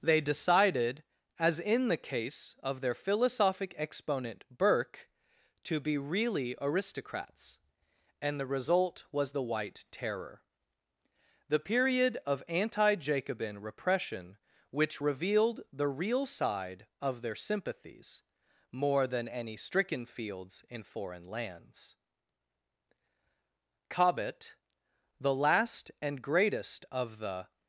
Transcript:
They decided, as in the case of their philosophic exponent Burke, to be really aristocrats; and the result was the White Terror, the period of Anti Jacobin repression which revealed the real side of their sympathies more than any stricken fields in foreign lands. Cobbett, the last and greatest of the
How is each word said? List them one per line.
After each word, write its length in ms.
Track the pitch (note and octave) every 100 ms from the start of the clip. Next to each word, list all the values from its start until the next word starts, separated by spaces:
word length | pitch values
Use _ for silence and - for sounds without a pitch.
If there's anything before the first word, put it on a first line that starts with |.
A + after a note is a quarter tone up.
They 180 | D3 D#3
decided, 840 | D3 C#3+ - F3+ G3+ C#3 A#2 C#3+ _ _ _ -
as 220 | E3 D#3+
in 280 | F#3+ A#3+ B3+
the 100 | E3
case 580 | - B2+ A#2 - - -
of 180 | C3+ C3
their 140 | B2+
philosophic 760 | A#2+ - G#3+ B3 - G3 F#3 F#3+ -
exponent 680 | D#3 - - C3+ A#2+ G2+ -
Burke, 600 | B2+ G3+ C3+ - - - _ _ _ _ _
to 160 | - D#3
be 180 | C#3 D3
really 580 | C#3 F#3+ A#3 F#3 B2 B2
aristocrats; 1000 | C#3+ E3+ - - - G#2 - - - - _ _ _ _ _ _
and 180 | C#3+ D3
the 80 | C3
result 580 | C3+ C3 F3+ F3+ - -
was 200 | C#3+ C#3
the 120 | C#3+
White 420 | A#2+ A2 G#2+ - -
Terror, 500 | - A#2 G2+ E2 - _ _ _ _ _ _ _ _ _ _ _
the 120 | D3
period 580 | - A#3 C4 B3+ B3+ G3+
of 180 | - C#3 -
Anti 480 | E3+ A3 G#3 G#3
Jacobin 640 | G3+ D3 C#3+ - A2+ A2 G#2
repression 760 | G#2+ - - F#3+ - G#2 F2 G2 _ _ _
which 300 | C#3 D3+ -
revealed 600 | D3 C3 F#3 G#3 A3+ A3+ -
the 160 | C#3 C#3+
real 380 | C3+ G3+ B3 C4+
side 600 | - B2+ G2+ F#2 F#2 A2 _
of 200 | C#3 A#2+
their 140 | A#2 G#2+
sympathies 840 | - G#3 C#3 - - A1 - - _ _ _ _ _
more 360 | B2+ C#3+ C#3 C3
than 200 | B2 A#2+
any 280 | A#2+ A#2 G#2+
stricken 500 | - F3+ F#3+ C3+ A#2
fields 580 | - A2 F#2 F#2 - _
in 140 | A#2+
foreign 400 | G#2 A2+ F#2+ F2+
lands. 720 | F2+ A2 A2 E2+ - - - - _ _ _ _ _ _ _ _ _ _ _ _ _ _ _ _ _ _ _
Cobbett, 640 | - F3+ C3+ G#2+ - - - _ _ _ _ _ _
the 140 | C3+
last 560 | C3+ D3 F3+ A#3 - - _
and 220 | D3 C#3+
greatest 640 | B2 E3 G#3+ B2 G2 - -
of 280 | B2+ A#2+ A2
the 320 | G#2 F#2 F#2 _